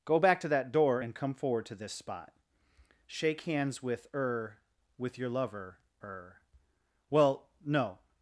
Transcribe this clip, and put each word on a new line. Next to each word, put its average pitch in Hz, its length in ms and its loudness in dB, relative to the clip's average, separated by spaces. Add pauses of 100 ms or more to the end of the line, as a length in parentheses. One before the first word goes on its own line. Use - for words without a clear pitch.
"Go 160 140 4
back 180 220 6
to 165 60 -6
that 135 240 0
door 135 300 4
and 127 160 -6
come 135 200 -4
forward 120 320 -2
to 113 80 -10
this 101 180 -10
spot. 90 400 -10 (760)
Shake 156 360 -2
hands 143 400 -2
with 120 300 -4
er 120 440 -4 (400)
with 123 200 -6
your 123 120 -4
lover 104 500 -6 (240)
er 92 380 -14 (680)
Well 139 400 4 (140)
no. 139 360 -2 (220)